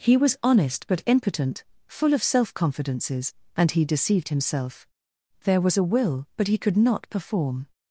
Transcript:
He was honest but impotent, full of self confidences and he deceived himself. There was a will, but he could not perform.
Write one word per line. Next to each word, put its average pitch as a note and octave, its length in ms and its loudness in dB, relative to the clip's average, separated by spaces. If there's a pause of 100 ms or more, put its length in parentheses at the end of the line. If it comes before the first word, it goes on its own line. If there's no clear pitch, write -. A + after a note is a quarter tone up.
He B3 140 6
was C4+ 240 2
honest G#3 460 2
but F3 180 -2
impotent, G3+ 580 0 (220)
full D4+ 300 0
of A#3+ 80 -2
self - 320 0
confidences C3+ 800 -4 (200)
and F3 140 2
he E3 160 2
deceived D#3 440 -2
himself. C3+ 580 -4 (560)
There F#3 180 2
was F3+ 160 2
a F#3+ 60 2
will, F3 420 0 (120)
but G3+ 100 -2
he G#3 100 0
could F#3 180 0
not A3+ 360 2
perform. C#3+ 560 -4 (240)